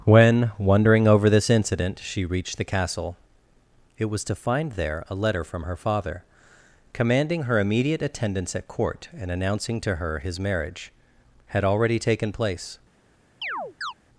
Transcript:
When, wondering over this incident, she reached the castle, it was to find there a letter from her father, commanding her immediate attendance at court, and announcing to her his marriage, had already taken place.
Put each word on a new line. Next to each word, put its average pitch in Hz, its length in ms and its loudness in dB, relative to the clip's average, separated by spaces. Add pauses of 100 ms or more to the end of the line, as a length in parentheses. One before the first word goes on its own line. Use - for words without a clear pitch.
When, 113 520 8
wondering 107 500 6
over 107 220 6
this 104 200 4
incident, 104 520 0
she - 240 -6
reached 90 320 -6
the - 60 -6
castle, 87 540 -4 (840)
it 110 60 -2
was 104 200 -4
to 104 100 -4
find 139 360 -4
there 80 380 -4
a 98 60 -6
letter 95 280 -2
from 85 200 -10
her 87 120 -6
father, 95 480 -4 (680)
commanding 143 520 0
her 117 160 0
immediate 120 420 0
attendance 98 540 -4
at 92 120 -8
court, - 420 -6 (100)
and 92 100 -8
announcing 98 520 -4
to 98 160 -4
her 80 200 -6
his 85 220 -8
marriage, 90 520 -6 (560)
had 101 160 -2
already 110 360 2
taken 110 320 0
place. 98 480 -6 (1400)